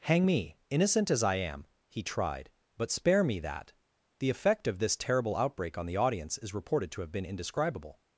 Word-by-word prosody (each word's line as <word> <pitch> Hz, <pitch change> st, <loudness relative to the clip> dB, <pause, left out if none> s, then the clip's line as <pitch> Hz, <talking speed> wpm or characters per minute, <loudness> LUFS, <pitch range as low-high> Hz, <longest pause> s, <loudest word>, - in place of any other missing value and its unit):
"Hang 170 Hz, +3 st, +5 dB
me, 185 Hz, -4 st, +1 dB
innocent 200 Hz, +6 st, +4 dB
as 130 Hz, -7 st, +4 dB
I 95 Hz, -3 st, +3 dB
am!" 80 Hz, -7 st, -4 dB, 0.2 s
he -, -, -7 dB
tried, -, -, -3 dB, 0.3 s
"but 115 Hz, +1 st, -3 dB
spare 185 Hz, +4 st, +5 dB
me 115 Hz, -, 0 dB
that!" 75 Hz, -3 st, -8 dB, 0.5 s
The 135 Hz, -, 0 dB
effect 205 Hz, -, +2 dB
of 95 Hz, -, -1 dB
this 110 Hz, -, +3 dB
terrible 125 Hz, -5 st, 0 dB
outbreak 135 Hz, -7 st, -2 dB
on 85 Hz, 0 st, -5 dB
the 90 Hz, +3 st, -4 dB
audience 115 Hz, -10 st, +1 dB
is 110 Hz, -3 st, -10 dB
reported 140 Hz, +8 st, -1 dB
to 100 Hz, -, -7 dB
have 85 Hz, -4 st, -9 dB
been 95 Hz, +1 st, -4 dB
indescribable. 90 Hz, -2 st, -4 dB
115 Hz, 200 wpm, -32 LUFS, -, 0.5 s, Hang